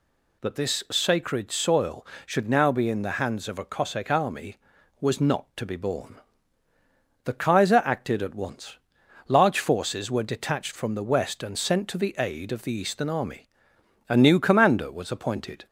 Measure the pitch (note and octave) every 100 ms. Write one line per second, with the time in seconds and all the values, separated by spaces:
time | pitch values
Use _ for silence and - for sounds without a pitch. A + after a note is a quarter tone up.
0 | _ _ _ _ A2 - C#3+ - - -
1 | - F3 - B2+ G#2 - - E3 F2+ -
2 | - - - - G#2+ C#3 D3 B2+ A#2 G#2+
3 | G2+ - C3 A2 G#2+ F#2 F#2 - - A2+
4 | G2+ D3+ C#3 D2 G2+ - _ _ _ _
5 | C#3 B2+ C#3+ B2+ _ - G2 F2+ G2 D#2+
6 | - - _ _ _ _ _ _ _ _
7 | _ _ - - - F3+ G3 E3+ - B2
8 | - A2 F#2+ G#2 F#2 - - - _ _
9 | _ - - C3 G3 - - A2+ - G2
10 | G#2 B2 A2 A#2+ - C#3+ - - A2+ G#2
11 | G#2 C3+ - - G#2+ G2 - F3+ G3+ F3+
12 | G3 - A2+ D#2 G2 A#2+ - A2 F#2 -
13 | D3+ D#3+ A#2 - _ _ _ _ _ _
14 | _ A#2+ C3+ F3 - G3+ A3 G#2 C#2 D2+
15 | F2+ A#2 C3 G#2 - - -